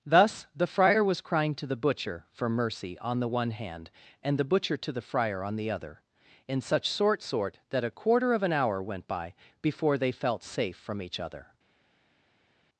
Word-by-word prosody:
Thus, 175 +8 +6
the 175 - +2
Friar 200 +4 +6
was 190 -4 +1
crying 155 -3 +1
to 145 - -7
the 135 - -1
butcher 125 - -2
for 120 - -3
mercy 110 -6 -2
on 120 +1 -2
the 120 - 0
one 120 0 0
hand, 85 -8 -10 0.3
and 140 +1 +1
the 145 - +3
butcher 185 +1 +2
to 150 - -5
the 125 -4 -5
Friar 105 -3 -1
on 100 +2 -4
the 110 0 -3
other, 100 -5 -7 0.5
in 135 0 -1
such 155 +4 +1
sort 210 0 +3
sort 100 -2 -3
that 130 -2 0
a 120 - -2
quarter 240 - +3
of 225 - +2
an 190 -4 +2
hour 110 -10 +2
went 95 -2 -8
by 85 +1 -6 0.3
before 150 -2 +2
they 130 -1 +2
felt - - -2
safe - - -3
from 100 -3 -7
each 90 - -6
other. - - -10
130 Hz, 195 wpm, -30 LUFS, 110-160 Hz, 0.5 s, Thus